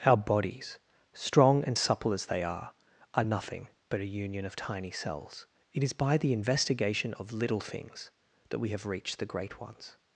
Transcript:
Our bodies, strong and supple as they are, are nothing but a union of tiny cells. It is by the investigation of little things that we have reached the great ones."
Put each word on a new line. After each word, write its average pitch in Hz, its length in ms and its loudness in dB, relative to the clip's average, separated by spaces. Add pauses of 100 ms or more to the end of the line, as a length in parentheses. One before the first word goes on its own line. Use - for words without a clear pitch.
Our 127 140 10
bodies, 104 600 -2 (340)
strong 139 500 6
and 123 140 -2
supple - 380 2
as - 140 -4
they 90 140 -2
are, 87 300 -6 (440)
are 117 80 2
nothing 104 440 -2 (220)
but 101 120 -2
a 101 60 -6
union 98 380 -6
of 95 120 -8
tiny 95 360 -6
cells. - 560 -8 (260)
It 139 100 0
is 135 120 0
by 143 240 2
the 143 160 2
investigation 113 800 0
of 107 180 -10
little 110 280 0
things - 500 -12 (400)
that 110 80 -2
we 117 100 -2
have 104 160 -4
reached 95 360 -6
the 101 120 -6
great 95 260 -6
ones." - 380 -16 (180)